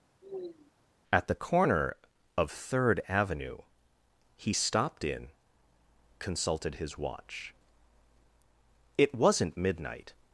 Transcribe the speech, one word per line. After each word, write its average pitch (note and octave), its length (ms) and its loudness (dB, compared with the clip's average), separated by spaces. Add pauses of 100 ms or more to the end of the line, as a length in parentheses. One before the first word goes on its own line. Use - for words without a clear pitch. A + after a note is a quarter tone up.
(1120)
At F2+ 160 2
the F#2+ 60 2
corner A2+ 600 2 (400)
of E2 140 2
Third B2 580 2
avenue F2+ 500 -2 (760)
he - 160 -2
stopped - 540 0
in B1+ 240 -4 (920)
consulted D#2+ 580 -2
his D#2 200 -8
watch. - 580 -10 (1400)
It C#3 180 6
wasn't A#2 420 2
midnight! E2 580 -4 (200)